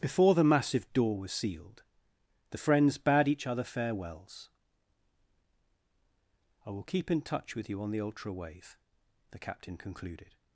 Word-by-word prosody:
Before 185 Hz, +6 st, +5 dB
the 170 Hz, -2 st, +4 dB
massive 145 Hz, -4 st, +3 dB
door 115 Hz, -5 st, +1 dB
was 95 Hz, -1 st, -10 dB
sealed 90 Hz, -9 st, -7 dB, 0.7 s
the -, -, -10 dB
friends 145 Hz, -2 st, +4 dB
bade 145 Hz, 0 st, +4 dB
each 145 Hz, -1 st, -1 dB
other 125 Hz, 0 st, -3 dB
farewells."... 100 Hz, -8 st, -8 dB, 2.2 s
I 105 Hz, -, -11 dB
will 100 Hz, 0 st, -9 dB
keep 185 Hz, -2 st, -4 dB
in 165 Hz, -3 st, +1 dB
touch 150 Hz, -4 st, -7 dB
with 110 Hz, -1 st, -8 dB
you 100 Hz, -1 st, -6 dB
on 105 Hz, 0 st, -5 dB
the 110 Hz, 0 st, -3 dB
ultra 105 Hz, -1 st, -8 dB
wave," 90 Hz, -1 st, -14 dB, 0.5 s
the -, -, -18 dB
Captain 90 Hz, -1 st, -11 dB
concluded. 90 Hz, -3 st, -14 dB
115 Hz, 150 wpm, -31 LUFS, 95-145 Hz, 2.2 s, Before